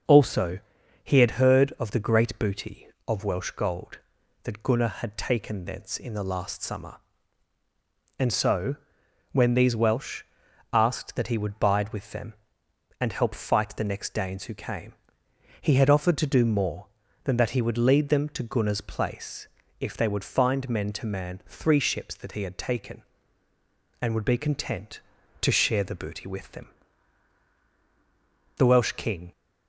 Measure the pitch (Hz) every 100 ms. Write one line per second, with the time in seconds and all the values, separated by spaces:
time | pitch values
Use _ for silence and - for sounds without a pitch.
0 | - 147 135 - 90 92 _ _ _ _
1 | - 139 120 123 131 131 139 - 110 117
2 | 104 113 117 - 107 98 - - - _
3 | - 104 101 87 - - 101 87 - -
4 | _ _ _ _ - 101 - 120 117 -
5 | 110 - - 120 - 101 90 85 - -
6 | 117 107 95 92 87 - - 95 80 -
7 | _ _ _ _ _ _ _ _ _ _
8 | _ - 127 - 123 95 98 143 _ _
9 | _ _ _ 135 123 120 127 117 110 120
10 | - - - _ _ _ _ - 113 -
11 | - - 110 113 104 104 104 101 104 101
12 | - 95 95 - _ _ _ _ _ _
13 | 120 - 117 - - 113 104 - 107 98
14 | - 113 95 95 - 110 - 95 107 -
15 | _ _ _ _ _ - - 135 135 147
16 | 180 160 139 135 117 104 92 78 - _
17 | _ _ - 120 117 131 117 117 120 143
18 | 147 143 147 - 120 120 107 104 - -
19 | 90 - - - - _ _ _ 110 -
20 | 113 101 - - 127 135 123 113 101 104
21 | 113 98 90 92 - - 160 151 - -
22 | - - 101 110 92 95 - 120 - -
23 | _ _ _ _ _ _ _ _ _ _
24 | 120 113 107 123 151 143 - 127 107 -
25 | _ _ _ _ - - - 107 98 95
26 | 80 - 98 95 - - - _ _ _
27 | _ _ _ _ _ _ _ _ _ _
28 | _ _ _ _ _ - 123 123 113 -
29 | 123 87 87 _ _ _